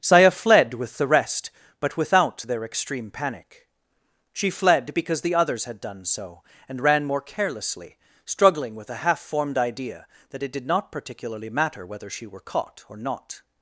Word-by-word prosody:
Saya 185 Hz, 0 st, +10 dB
fled 215 Hz, -, +6 dB
with 120 Hz, -2 st, -8 dB
the -, -, +1 dB
rest, -, -, +2 dB, 0.3 s
but -, -, -3 dB
without 170 Hz, +2 st, +3 dB
their 120 Hz, -3 st, -3 dB
extreme 115 Hz, -1 st, -5 dB
panic. 455 Hz, -, -8 dB, 0.6 s
She 200 Hz, -2 st, -1 dB
fled 180 Hz, -5 st, +3 dB
because 165 Hz, -2 st, -1 dB
the 170 Hz, 0 st, -1 dB
others 155 Hz, -10 st, +1 dB
had 115 Hz, -4 st, -12 dB
done 95 Hz, -2 st, -11 dB
so, 90 Hz, -2 st, -4 dB, 0.3 s
and 130 Hz, -1 st, -8 dB
ran 150 Hz, +1 st, +4 dB
more 140 Hz, 0 st, -2 dB
carelessly, 195 Hz, +9 st, -5 dB, 0.3 s
struggling 155 Hz, -, +3 dB
with 110 Hz, +2 st, -14 dB
a 120 Hz, +4 st, -8 dB
half 170 Hz, 0 st, +3 dB
formed 150 Hz, -2 st, -3 dB
idea 125 Hz, +1 st, -4 dB, 0.2 s
that 135 Hz, +1 st, -8 dB
it 135 Hz, -, -6 dB
did 135 Hz, -2 st, -8 dB
not 195 Hz, -, 0 dB
particularly 115 Hz, -6 st, -9 dB
matter 155 Hz, -4 st, -1 dB
whether 105 Hz, +1 st, -12 dB
she -, -, -9 dB
were -, -, -16 dB
caught -, -, -6 dB
or -, -, -16 dB
not. -, -, -8 dB
140 Hz, 175 wpm, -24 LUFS, 115-170 Hz, 0.6 s, Saya